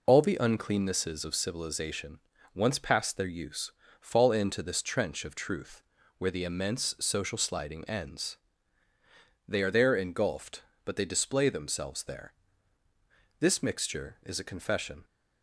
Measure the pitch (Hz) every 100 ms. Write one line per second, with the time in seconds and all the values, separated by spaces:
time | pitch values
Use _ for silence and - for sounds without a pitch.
0 | - 135 151 - 117 110 - 101 98 90
1 | 85 78 80 - - 85 82 76 80 -
2 | 73 78 _ _ - 87 113 135 - 110
3 | - - 92 82 71 - - _ - -
4 | - 117 123 110 101 - 82 80 - -
5 | 95 73 78 - - 85 - - _ _
6 | _ _ 92 90 87 90 98 113 - -
7 | - 104 95 113 - 85 73 78 - 104
8 | 73 85 - - _ _ _ _ _ _
9 | _ - _ _ - 101 95 110 131 104
10 | 90 87 101 69 - - _ _ - 92
11 | 90 87 - 135 139 87 73 - 69 67
12 | - 67 - _ _ _ _ _ _ _
13 | _ _ _ _ 170 - 120 - - 76
14 | 71 - - 92 - 90 - 98 - 73
15 | - _ _ _